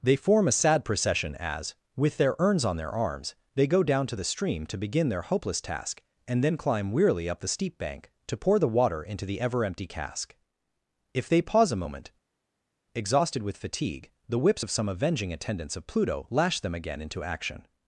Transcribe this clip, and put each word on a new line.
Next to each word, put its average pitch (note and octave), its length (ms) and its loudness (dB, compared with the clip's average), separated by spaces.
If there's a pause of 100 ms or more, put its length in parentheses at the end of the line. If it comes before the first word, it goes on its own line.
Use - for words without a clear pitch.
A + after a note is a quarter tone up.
They C3 120 6
form G3+ 320 4
a A#2+ 100 4
sad B2+ 260 4
procession F#2 520 0
as, D#2 400 -6 (200)
with D3 220 0
their C3+ 220 4
urns F3+ 260 4
on F2+ 120 2
their D#2+ 120 -4
arms, E2 460 -4 (180)
they C#3 140 4
go F3 160 4
down C3+ 240 2
to A#2+ 80 -4
the G2 100 -4
stream F#2 440 -2
to - 100 -6
begin A#2 320 0
their F2+ 140 -2
hopeless - 360 -2
task, - 420 -8 (240)
and B2 180 0
then D#3+ 120 2
climb G#2 380 0
wearily A#2+ 340 2
up F2 140 -4
the F#2 80 -4
steep - 280 -4
bank D2 340 -8 (160)
to A#2 100 -4
pour G3+ 220 2
the E3 80 4
water G#2+ 360 2
into G2 220 -6
the G2 160 -4
ever A#2+ 240 0
empty F#2 220 -6
cask. - 500 -8 (760)
If B2+ 140 -2
they E3+ 140 4
pause G#3+ 300 4
a F#2+ 120 -2
moment, C#2+ 300 -8 (840)
exhausted A#2+ 480 0
with G2+ 140 -4
fatigue, - 520 -6 (180)
the A#2+ 120 0
whips F#3+ 240 2
of G#2 80 -4
some G#2+ 180 0
avenging G2+ 460 -2
attendants D#2+ 420 -6
of E2 100 -10
Pluto D#2+ 440 -2
lash E3+ 300 0
them F2+ 140 -4
again D#2+ 280 -6
into D#2 200 -8
action. - 440 -6 (220)